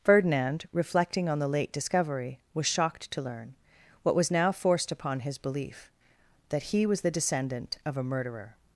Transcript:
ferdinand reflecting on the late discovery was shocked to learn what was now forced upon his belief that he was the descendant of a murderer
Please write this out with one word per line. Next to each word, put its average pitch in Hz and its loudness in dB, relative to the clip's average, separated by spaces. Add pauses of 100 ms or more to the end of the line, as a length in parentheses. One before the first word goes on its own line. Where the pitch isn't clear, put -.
ferdinand 160 4
reflecting 175 0
on 147 0
the 143 0
late 143 -2
discovery 139 -2 (160)
was 156 -2
shocked - -2
to 151 -6
learn 120 -10 (480)
what - 2
was 170 2
now 175 4
forced 180 0
upon 139 -4
his 135 -6
belief 135 -8 (580)
that 147 -2
he 214 2
was 208 0
the 175 2
descendant 135 -4
of 143 -2
a 131 -2
murderer 123 -6 (200)